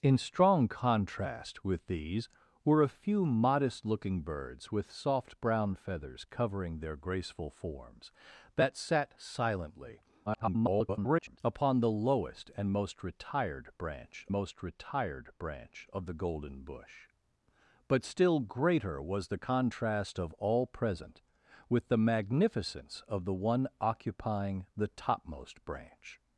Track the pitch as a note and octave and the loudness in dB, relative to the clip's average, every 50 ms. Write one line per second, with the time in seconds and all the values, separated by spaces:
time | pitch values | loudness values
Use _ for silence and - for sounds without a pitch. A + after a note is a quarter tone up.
0 | - C#3 C3+ B2 - - - - F3+ G3 G3 D#3+ B2 G#2 - - - B2 A#2 G#2+ | 8 8 6 6 4 -2 4 6 6 6 8 6 4 2 0 0 2 2 4 4
1 | G2 F2+ - - G2 C2+ B1 A#2 - - - - - G2 F#2 E2 _ - F#2 D#2+ | 2 0 -2 -6 -6 -6 -6 -8 -12 -14 -16 -8 -2 -2 -2 -2 _ -4 -4 -4
2 | D2+ D#2+ F#2 A2+ A#2 - _ _ _ _ _ _ _ D3 D3+ D#3 D3+ C3+ - _ | -2 -2 -4 -4 -4 -6 _ _ _ _ _ _ _ 4 6 6 4 2 0 _
3 | - G3+ G#3 G#3 F#3 D3+ A#2+ A2 A#2 B2+ C#3 C#3+ C#3 B2 - - - G#2+ A2 G#2+ | -4 0 0 2 2 4 4 4 4 4 4 4 2 0 -2 -4 -2 -2 -2 0
4 | - G2 F#2+ F2+ D2 E2 D#2 C#2+ C2+ B1+ B1+ C2 - - A2 G#2 G2+ - - - | 0 -2 -2 -2 -2 -4 -6 -6 -6 -8 -12 -14 -10 -4 -2 -2 -2 -4 -12 -6
5 | - D3 C3+ C3 - - - _ - A#2 A2+ A2 G#2+ G2+ F#2 - _ - F#2 D#2+ | -2 0 0 0 -2 -6 -14 _ 0 0 2 2 2 0 -2 -4 _ -6 -6 -6
6 | D2 - - - - _ - - A#2+ A2 G2+ G2 F#2 E2+ E2 D#2 D#2+ D#2 D#2 C#2+ | -6 -10 -12 -14 -16 _ -4 -2 -2 -2 -2 -4 -4 -4 -6 -6 -6 -6 -8 -6
7 | - - F#2 F#2+ F2+ - - - E2+ D2 - - - F2 D2 C2 A#1+ A#1 A1+ A1+ | -4 -2 -2 -2 -4 -6 -10 -8 -10 -10 -8 -8 -8 -8 -8 -8 -14 -18 -20 -20
8 | - - _ _ - - - - - - _ - - A2 - - - - E3+ D3+ | -20 -20 _ _ -20 -20 -20 -20 -20 -6 _ 2 2 2 0 -8 -2 0 2 2
9 | C#3+ - - _ - - - - A#2+ A#2 G#2+ F#2 E2 D2+ - - C2+ A#1+ A1+ - | 2 -2 -8 _ -18 -12 -4 -2 0 0 0 0 -4 -8 -12 -14 -16 -16 -16 -18
10 | _ _ _ _ _ G#2 G#2+ - A2 G#2 F2+ A2+ A2+ F#2+ F#2+ G#2 A2 - G2 G#2 | _ _ _ _ _ -4 -4 0 0 0 2 2 4 4 4 2 2 0 -2 -2
11 | G2+ A#2+ D#3 E3 - - - _ - A#2+ - - C#3+ C#3 C3 B2+ A#2 A2+ A2 G#2 | 0 2 2 0 0 -4 -16 _ -2 -2 0 2 2 4 4 4 4 4 2 2
12 | G#2+ B2+ C#3 A#2+ E2 - - - - - - - G2+ G2 G2 G#2 G2+ F#2 - - | 2 2 2 2 0 -4 -8 -14 -20 -12 -6 -2 0 2 2 2 0 -2 -6 -8
13 | - F2+ - _ - - - C#3+ B2 F2+ C#2+ C2+ A#1+ - _ - F2 D#2+ D2 C2 | -8 -8 -8 _ -12 -6 -4 -2 -2 -2 -4 -8 -12 -16 _ -8 -8 -6 -6 -8
14 | A#1+ - - - - - G2 G2+ G2 - - - - F2 - - - - - C#3 | -14 -16 -20 -20 -6 -2 -2 -2 -2 -4 -8 -10 -10 -10 -10 -12 -14 -6 -4 -4
15 | B2 E2+ C#2 C2 - - _ _ F2 D#2+ D2 C2 A1+ - _ - - _ - G2 | -4 -4 -6 -8 -12 -16 _ _ -8 -8 -8 -8 -14 -16 _ -20 -18 _ -10 -8
16 | F2+ F2 F2 D#2+ F#2+ F2 E2 D2+ D2 C#2+ C2+ C2 C2 C#2+ C#2 A#1+ - - - - | -8 -8 -6 -4 -4 -4 -4 -4 -8 -10 -12 -14 -14 -14 -14 -14 -16 -20 -20 -20
17 | - _ _ _ _ _ _ _ _ _ _ _ _ _ _ _ _ _ C3+ B2 | -20 _ _ _ _ _ _ _ _ _ _ _ _ _ _ _ _ _ 2 2
18 | - - - - F3+ F3+ E3 D3+ B2 F#2+ - A#2+ C#3+ F3 F3 D3+ A2+ F#2+ D2+ C2+ | 2 -2 2 4 6 6 6 4 2 -2 -2 2 2 4 4 2 0 -2 -4 -4
19 | D2+ E2+ G2 G2+ F2+ - G2+ F2+ - - B2+ B2+ B2+ A#2+ - - A#2+ A2 G#2+ G#2 | -4 -2 -2 -2 -2 -2 -6 -6 -2 0 2 2 2 2 0 0 0 0 0 0
20 | G2+ - - - F2 D#2+ - _ G2+ G#2 A2+ B2 B2+ - - - A#2+ A2 F#2 - | -2 -2 -4 -4 -4 -4 -4 _ 0 2 2 2 2 0 -2 -2 0 0 0 -2
21 | - - - - _ _ _ _ _ _ - - - _ B2 A#2 - _ B2 A2 | -8 -16 -18 -20 _ _ _ _ _ _ -20 -20 -2 _ 2 2 4 _ 4 4
22 | A2 A#2 A2+ A2 G2+ G2 A#2+ D3 G3+ A3 - A#2 F#2 - - D2 - - - - | 6 6 4 2 0 0 2 2 2 2 2 -2 -6 -4 -10 -12 -14 -14 -16 -18
23 | - - G#2+ G2 F2 G2+ F#2+ F#2 G2 A2+ A#2 B2+ C3 - _ _ A2 A2 A2 _ | -6 -4 -4 -2 0 -2 -2 0 2 2 2 2 0 -2 _ _ -2 -2 -2 _
24 | - A#2 G2+ - - A2+ G#2+ G2+ G2+ G2 G2 F#2+ F#2 _ _ G#2+ G#2 G#2 _ - | -6 -6 -6 -4 -4 -2 -2 -2 -2 -2 -4 -4 -6 _ _ -4 -4 -4 _ -4
25 | - - A#2 - _ - D2 C2 B1+ - - - _ - D2 C2+ - - - _ | -2 -2 -2 -2 _ -12 -12 -12 -12 -16 -18 -16 _ -10 -10 -10 -10 -18 -20 _
26 | - - - _ _ _ _ | -20 -20 -20 _ _ _ _